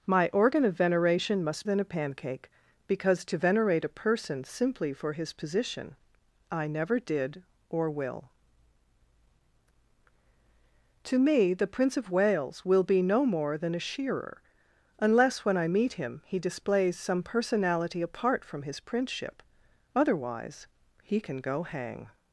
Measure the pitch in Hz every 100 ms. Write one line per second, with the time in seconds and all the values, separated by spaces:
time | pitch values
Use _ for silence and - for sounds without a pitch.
0 | - 185 170 202 233 311 240 170 175 170
1 | 170 175 - 202 156 156 214 196 190 175
2 | 147 135 135 131 - _ _ _ _ 190
3 | 190 180 - 170 180 214 220 165 156 -
4 | 214 226 - 139 131 - 254 254 156 135
5 | 151 147 160 - 151 185 247 - - -
6 | _ _ _ _ _ 165 151 156 165 240
7 | - 151 131 185 _ _ _ 165 160 147
8 | 131 123 - _ _ _ _ _ _ _
9 | _ _ _ _ _ _ _ _ _ _
10 | _ _ _ _ _ _ _ _ _ _
11 | - 254 269 294 185 185 196 - 262 285
12 | 202 180 208 180 127 - 180 190 185 190
13 | 180 214 277 170 147 151 165 170 - -
14 | 269 156 - - _ _ _ _ _ _
15 | 214 226 262 - 214 190 165 190 247 -
16 | 127 131 _ 185 180 - - 202 185 175
17 | - 180 - 233 233 220 180 170 170 175
18 | 170 - 240 262 - 151 139 139 - 240
19 | 262 - - - _ _ _ _ _ 247
20 | 302 175 123 117 113 - - _ _ _
21 | _ 208 - 135 135 139 175 151 120 110
22 | 107 _ _